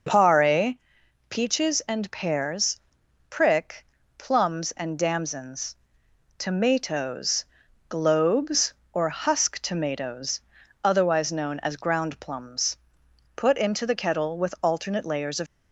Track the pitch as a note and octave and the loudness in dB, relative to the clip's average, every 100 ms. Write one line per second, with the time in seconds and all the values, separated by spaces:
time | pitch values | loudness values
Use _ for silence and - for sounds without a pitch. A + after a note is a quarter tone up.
0 | - G#3 F#3 D#3 D3 D3+ A3+ B3 _ _ | 4 6 8 8 6 4 2 -4 _ _
1 | _ _ _ - A#3 - D#4 D4 - A3 | _ _ _ -4 -2 0 0 0 -4 -6
2 | G3+ - F3+ D3 C#3 F3+ - - _ _ | -6 -6 -2 0 -2 -2 -4 -4 _ _
3 | _ _ _ - D4 D#3 - - _ _ | _ _ _ 2 4 4 -2 -20 _ _
4 | _ - - C4 F3+ E3 D#3+ - E3 D3+ | _ -20 0 2 2 -2 -8 -6 -6 -2
5 | E3 E3 D#3+ C#3 C3 C3 - - _ _ | 0 0 -4 -8 -12 -12 -12 -14 _ _
6 | _ _ _ _ F#3+ F#3 A#3 C4 - D3+ | _ _ _ _ -4 0 2 2 0 -4
7 | C3 B2+ - - - _ _ _ _ E3 | -4 -6 -4 -4 -6 _ _ _ _ 0
8 | D#3 D#3 D#3+ A#3+ D4+ D4+ - _ _ F3 | 2 4 4 2 0 -2 -2 _ _ -2
9 | D#3+ - - - - - - F3 D3 C3+ | -2 0 0 0 -2 -4 -6 -2 -2 -4
10 | C3 B2 C3+ - _ - - _ G3 G3 | -8 -8 -8 -8 _ -20 -20 _ 2 4
11 | F3 D#3+ D#3 D#3+ D3 C#3+ D3+ D3 E3+ E3 | 4 2 0 -2 -4 -4 -6 -4 0 0
12 | D#3+ D3 - C3+ B2 B2 - - _ _ | 0 -6 -10 -10 -8 -6 -6 -6 _ _
13 | _ _ _ - A#3+ C#4 G#3 G#3 A#3 A#3 | _ _ _ 0 2 2 0 -2 -2 -2
14 | F#3+ D#3 D#3 E3+ F3+ - E3+ D#3+ - G3+ | 0 0 -2 -2 -4 0 0 0 -2 -4
15 | E3 D3 D3 D3 E3 _ _ | -2 -4 -4 -6 -8 _ _